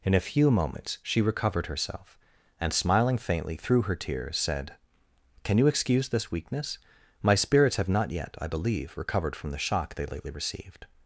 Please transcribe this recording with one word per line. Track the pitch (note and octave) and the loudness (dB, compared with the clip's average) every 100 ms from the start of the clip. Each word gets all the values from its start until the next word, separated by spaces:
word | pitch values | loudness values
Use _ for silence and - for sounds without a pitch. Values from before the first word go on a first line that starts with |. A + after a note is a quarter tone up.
In | G2 | 4
a | F#2+ | 2
few | - C#3+ D3 | 2 2 4
moments, | A2 D2+ - - - | 4 0 -4 -10 -12
she | - A#2 | -2 0
recovered | G#2+ G#2+ A2 F2 E2 | 2 0 -2 -2 -4
herself, | D2 - - - _ _ _ _ _ | -6 -6 -8 -14 _ _ _ _ _
and | E2 | -2
smiling | - F2 G2+ B2 B2 | 0 4 4 4 0
faintly | - E2+ - D#2+ | 0 -2 -2 -8
through | - B2 | 2 2
her | G2 | 2
tears, | F#2 - C2 B1+ - | -4 -4 -6 -4 -4
said, | - C#2+ C#2 - _ _ _ _ _ _ | -2 -4 -6 -14 _ _ _ _ _ _
"Can | - G#2 | 2 4
you | C#3+ | 4
excuse | - - B2+ C3+ | 4 2 0 2
this | A2+ - | -4 -2
weakness? | E3+ - - - - _ _ _ _ | -6 -4 -8 -8 -12 _ _ _ _
My | G#2 | 2
spirits | G2+ - C#3 C#3 - | 2 4 4 4 2
have | F#2 | 0
not | G2 F#2 | 0 0
yet, | E2+ - - | -4 -8 -8
I | D#2+ | -4
believe, | D#2+ G#2 F#2+ C2+ - | -2 -2 -2 -4 -8
recovered | - G2+ D#2+ | -4 -2 -2
from | - D#2 | -6 -8
the | C#2+ | -6
shock | - F#2+ D2+ | -2 -2 -2
they | - C#2+ | -6 -6
lately | - D2+ | -6 -10
received." | D2 - - - - - _ | -8 -8 -8 -14 -18 -20 _